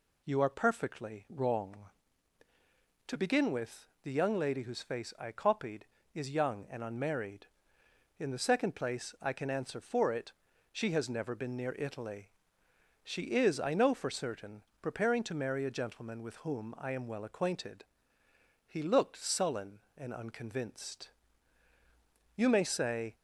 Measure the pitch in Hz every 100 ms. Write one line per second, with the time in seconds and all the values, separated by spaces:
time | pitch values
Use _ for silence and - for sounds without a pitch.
0 | _ _ - 135 139 - 233 226 135 -
1 | 107 107 - 160 127 113 95 101 101 _
2 | _ _ _ _ - _ _ _ _ _
3 | - 156 185 285 247 123 113 - - _
4 | 143 135 190 208 143 135 117 120 - 123
5 | 113 - 117 - 208 214 120 104 - _
6 | _ 170 135 151 143 104 92 120 113 117
7 | 147 143 101 101 - _ _ _ _ _
8 | _ _ 143 127 - - 202 - 123 123
9 | - - 139 131 135 135 123 120 - 247
10 | 175 117 - _ _ _ _ - 220 160
11 | 127 117 110 113 127 123 123 - 143 -
12 | 113 101 101 _ _ _ _ _ _ _
13 | - - - 240 240 147 139 165 262 262
14 | 139 - 127 110 104 107 _ _ 160 -
15 | 220 240 220 160 135 135 135 127 120 -
16 | 117 113 113 - 160 131 110 - 135 131
17 | 120 107 110 - 180 175 - 104 - _
18 | _ _ _ _ _ _ _ 160 156 254
19 | - - - - 180 113 98 101 _ -
20 | 127 117 113 - 117 120 113 - - -
21 | - _ _ _ _ _ _ _ _ _
22 | _ _ _ - 247 214 175 - 123 117
23 | 113 -